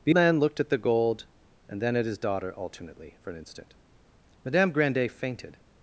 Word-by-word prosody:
The 155 +2 +4
man 170 -2 +5
looked 150 0 +1
at 145 - -2
the 140 - +2
gold 115 -2 +1 0.4
and 100 0 -10
then 120 +1 0
at 120 -1 +1
his 110 -3 -5
daughter 95 -3 -4
alternately - - -14
for - - -11
an - - -12
instant. 80 -1 -18 0.7
Madame 180 +8 +3
Grandet 135 -5 +1
fainted. 125 -1 -9
125 Hz, 185 wpm, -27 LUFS, 110-150 Hz, 0.7 s, man